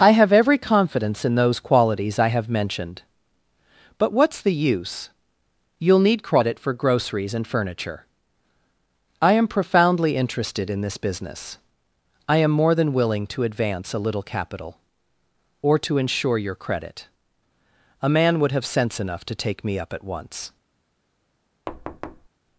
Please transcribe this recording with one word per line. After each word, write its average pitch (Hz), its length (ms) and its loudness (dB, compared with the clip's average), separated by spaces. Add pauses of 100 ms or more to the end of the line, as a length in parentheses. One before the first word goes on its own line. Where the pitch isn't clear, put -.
I 214 160 8
have 202 160 6
every 240 240 6
confidence 147 680 0
in 120 100 2
those 120 240 2
qualities 107 580 2
I 113 120 4
have 113 200 -2
mentioned! 101 540 -4 (960)
But 220 120 0
what's 277 300 2
the 196 120 2
use? 127 580 -2 (640)
You'll 185 220 4
need 214 240 2
credit 117 340 0
for 135 160 -6
groceries 117 600 -2
and 113 100 -4
furniture. 92 640 -6 (1120)
I 180 120 4
am 226 140 2
profoundly 175 680 2
interested 110 540 -4
in 101 100 -4
this 101 160 -6
business. - 600 -8 (680)
I 156 100 2
am 156 120 2
more 156 240 2
than 160 200 2
willing 110 340 0
to - 160 -6
advance 107 500 -4
a 113 60 -4
little 101 240 -4
capital, 85 560 -10 (840)
or 147 160 2
to 147 220 -2
ensure 127 400 -2
your 98 160 -6
credit. - 520 -8 (960)
A 139 80 0
man 165 300 2
would 139 140 0
have 135 120 -2
sense 120 340 -2
enough 92 260 -6
to 110 100 -10
take - 280 -6
me 101 140 -4
up 87 160 -8
at 92 100 -10
once." 87 480 -12 (2000)